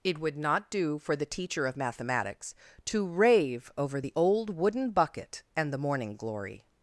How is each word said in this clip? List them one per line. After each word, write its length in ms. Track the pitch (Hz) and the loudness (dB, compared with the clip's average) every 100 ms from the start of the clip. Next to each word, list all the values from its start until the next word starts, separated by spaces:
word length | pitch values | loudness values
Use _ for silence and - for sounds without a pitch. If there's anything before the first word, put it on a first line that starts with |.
It 160 | 190 156 | -2 -2
would 180 | 156 143 | -4 -2
not 340 | 151 165 202 | 0 0 0
do 260 | 202 160 151 | -2 -2 -2
for 180 | - | -2
the 100 | 147 | -2
teacher 400 | 147 - 180 170 131 | -2 -6 -6 -2 -2
of 100 | 139 | -2
mathematics 760 | 127 - 123 123 101 - - - - - | -4 -4 -2 -2 -2 -8 -16 -18 -20 -12
to 200 | - 220 | -4 -2
rave 680 | 190 170 226 226 139 120 - - | -2 4 6 6 4 -4 -8 -4
over 240 | 143 139 | -2 -2
the 140 | 135 | -2
old 360 | - 175 214 220 | 2 4 4 0
wooden 400 | 165 190 233 262 | 0 0 0 0
bucket 520 | 190 160 - - - _ | 2 2 0 -12 -16 _
and 180 | - 147 | -2 -2
the 60 | 139 | -2
morning 380 | 143 139 110 104 | -2 -2 -4 -6
glory. 480 | 113 107 101 107 _ _ | -6 -6 -8 -12 _ _